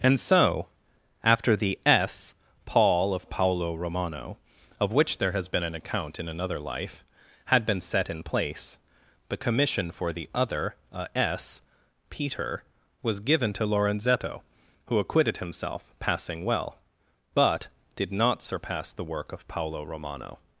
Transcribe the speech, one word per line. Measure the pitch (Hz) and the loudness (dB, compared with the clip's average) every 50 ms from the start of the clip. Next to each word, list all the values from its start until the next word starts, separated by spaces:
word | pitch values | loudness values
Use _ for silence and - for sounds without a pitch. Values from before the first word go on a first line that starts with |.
And | - 131 135 123 | 6 6 6 6
so, | - - 190 180 135 90 85 82 - _ _ _ _ _ _ _ _ _ _ _ - | 6 6 6 6 6 4 2 0 -6 _ _ _ _ _ _ _ _ _ _ _ 6
after | 110 117 - - 127 110 | 6 6 6 6 2 4
the | 95 110 98 95 - _ | 4 4 0 -2 2 _
S. | 147 135 98 92 - - - - - - _ _ _ _ _ _ | 4 6 6 4 0 -2 -4 -6 -6 -6 _ _ _ _ _ _
Paul | - - 120 110 101 90 87 92 101 95 | 0 2 4 4 6 4 4 2 2 0
of | 90 - - | -2 -4 -6
Paolo | - - 95 92 92 87 85 85 82 | -2 2 2 2 2 2 0 -2 -2
Romano, | 82 87 85 82 90 90 85 78 67 60 73 104 _ _ _ _ _ - _ - _ | -4 -4 -2 -2 -2 -2 -2 -4 -6 -8 -10 -12 _ _ _ _ _ -20 _ -4 _
of | 107 98 | -2 2
which | 110 135 160 - - - | 4 2 2 2 0 0
there | - 92 90 | 0 0 0
has | 98 87 | -2 -2
been | - - 90 85 | -2 -2 -2 -2
an | 82 82 | -2 -4
account | 80 - - - 101 80 73 - - | -8 -6 -4 -2 -2 -2 -4 -6 -8
in | 85 | -6
another | 85 80 85 90 90 87 73 | -6 -4 -4 -4 -4 -4 -4
Life, | 73 69 62 67 90 - - - _ _ _ _ - - - _ _ | -4 -6 -6 -6 -6 -8 -10 -18 _ _ _ _ -20 -20 -20 _ _
had | - 135 123 110 | 2 2 2 4
been | 113 101 92 | 2 -2 -2
set | - - - 98 90 - | -2 -2 0 -2 0 -2
in | 82 80 80 | -6 -8 -6
place, | - - 113 85 73 73 - - - - _ _ _ _ _ _ _ _ _ _ _ | -2 -2 -2 -2 -2 -4 -6 -8 -8 -8 _ _ _ _ _ _ _ _ _ _ _
the | 107 | -8
commission | - - 123 113 123 143 135 - - 90 85 | -2 -2 0 2 2 2 2 0 -2 -2 -4
for | - - 90 85 | -6 -4 -4 -4
the | 80 85 76 - - | -2 -4 -8 -4 -2
other, | 127 127 110 - 76 80 104 - _ _ _ | -2 0 0 0 -2 -2 -4 -6 _ _ _
a | - 90 90 - _ | -8 -8 -8 -4 _
S. | 127 117 82 87 92 - - - - _ _ _ _ _ _ _ _ _ _ | -2 0 0 -2 -4 -4 -8 -8 -10 _ _ _ _ _ _ _ _ _ _
Peter, | - - 143 143 - - - 58 65 - _ _ _ _ _ _ _ _ - | -8 -6 -6 -4 -4 -4 -4 -4 -6 -8 _ _ _ _ _ _ _ _ -2
was | 117 104 104 | -2 -2 0
given | 104 123 156 147 127 107 101 | 0 0 2 2 2 -2 0
to | - 110 | -2 0
Lorenzetto, | 107 104 101 104 101 104 104 107 123 127 - - 85 - - - _ _ _ _ _ _ _ _ | 0 2 2 2 2 0 0 2 0 0 2 0 -6 -6 -8 -14 _ _ _ _ _ _ _ _
who | - 120 | 0 0
acquitted | 107 98 - - 160 143 120 - | 0 0 2 2 2 2 2 -2
himself | - 95 87 85 - - 80 - - - - _ _ | -4 -6 -6 -6 -6 -6 -6 -6 -8 -12 -14 _ _
passing | - - 98 - - - 82 82 87 | -2 -2 -2 -2 -4 -6 -6 -4 -2
well, | 110 117 90 - - - _ _ _ _ _ _ _ _ _ _ _ _ | -2 0 0 -2 -6 -10 _ _ _ _ _ _ _ _ _ _ _ _
but | 143 143 107 82 80 - - _ _ _ _ _ | 2 2 2 2 -2 -6 -12 _ _ _ _ _
did | - 98 90 | -6 -4 -2
not | 98 98 113 123 120 - | 0 2 2 2 2 0
surpass | - - 98 85 - - 92 78 - - - | -4 -6 -6 -6 -6 -6 -6 -6 -6 -8 -8
the | - 90 | -8 -8
work | 80 80 76 73 - | -6 -6 -6 -6 -8
of | - - - | -12 -12 -12
Paolo | - - 85 82 80 78 76 76 | -8 -6 -4 -4 -4 -4 -8 -8
Romano. | 78 80 78 76 73 71 67 55 50 50 - _ _ _ _ | -8 -8 -8 -8 -8 -8 -8 -10 -12 -14 -16 _ _ _ _